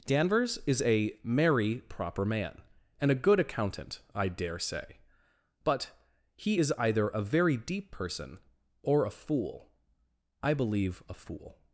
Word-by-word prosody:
'Danvers 215 - +3
is 135 -3 +2
a 110 -1 +2
merry 120 -3 +3
proper 90 +3 -5
man 110 -1 -3 0.4
and 140 -1 +4
a - - +6
good 195 +9 +5
accountant, 110 - -3
I 100 -2 0
dare 85 -1 -5
say; - - -5 0.7
but - - 0 0.4
he 210 -4 +1
is 155 -2 +4
either 110 -2 +3
a 110 +1 -2
very 155 - +3
deep 190 - -6
person, 90 -3 -7 0.4
or 145 +1 +4
a - - -5
fool 145 -5 -4 0.7
I 145 +2 +3
believe 105 -9 -1
a - - -11
fool. - - -15
125 Hz, 145 wpm, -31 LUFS, 105-155 Hz, 0.7 s, a